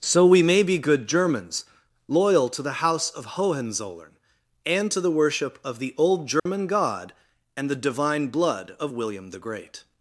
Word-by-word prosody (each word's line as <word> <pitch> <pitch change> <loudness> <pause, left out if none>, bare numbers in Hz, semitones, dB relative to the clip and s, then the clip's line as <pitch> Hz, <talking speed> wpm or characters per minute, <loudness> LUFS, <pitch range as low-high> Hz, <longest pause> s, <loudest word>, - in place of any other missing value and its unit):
So 175 +1 +6
we 180 0 +9
may 175 +5 +5
be 185 -2 +1
good 145 -5 +1
Germans, 105 - 0 0.4
loyal 175 -7 +3
to 140 +4 -7
the 145 -1 -5
House 165 0 +1
of - - -13
Hohenzollern 115 - -4 0.5
and 195 +6 0
to 190 - 0
the 180 -1 +1
worship 150 -3 0
of 130 -3 -8
the 130 +1 -7
old 165 -1 +2
German 180 +8 -1
God 205 +2 -2 0.4
and 140 +1 -5
the 140 - -1
divine 145 +2 -1
blood 160 +6 -2
of 150 -3 -6
William 105 -6 -8
the 95 - -14
Great." 110 +2 -12
150 Hz, 175 wpm, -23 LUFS, 130-180 Hz, 0.5 s, we